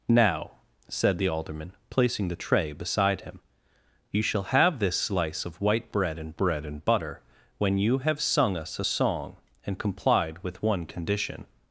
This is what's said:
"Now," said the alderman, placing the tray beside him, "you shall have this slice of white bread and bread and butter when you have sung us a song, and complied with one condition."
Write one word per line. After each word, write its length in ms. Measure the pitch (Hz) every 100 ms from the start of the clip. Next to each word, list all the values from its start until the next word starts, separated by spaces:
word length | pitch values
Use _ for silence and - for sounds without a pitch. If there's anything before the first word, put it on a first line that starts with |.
| -
"Now," 440 | 117 107 80 80 - _ _ -
said 320 | - 107 87
the 80 | 92
alderman, 460 | 80 80 78 80 - _
placing 380 | - 123 - 92
the 120 | 87
tray 300 | - 113 78
beside 500 | 73 87 - 98 98
him, 180 | - - _ _ _ _ _ _ _
"you 140 | 107
shall 260 | 104 104 95
have 300 | 131 170 139
this 200 | 98 -
slice 460 | - 95 82 78
of 160 | 87 -
white 300 | 101 113 -
bread 260 | 104 90 80
and 180 | 78 -
bread 280 | 92 78
and 200 | 73 73
butter 380 | - 110 78 73 _ _ _ _
when 180 | 101 98
you 220 | 104 131
have 200 | 139 147
sung 380 | - - 117 87
us 220 | 80 -
a 60 |
song, 520 | 95 - 123 82 73 - _ _
and 120 | - 95
complied 640 | 104 95 135 117 80 82
with 180 | 92 85
one 220 | 107 95
condition." 600 | 82 - 85 101 - 82 - _ _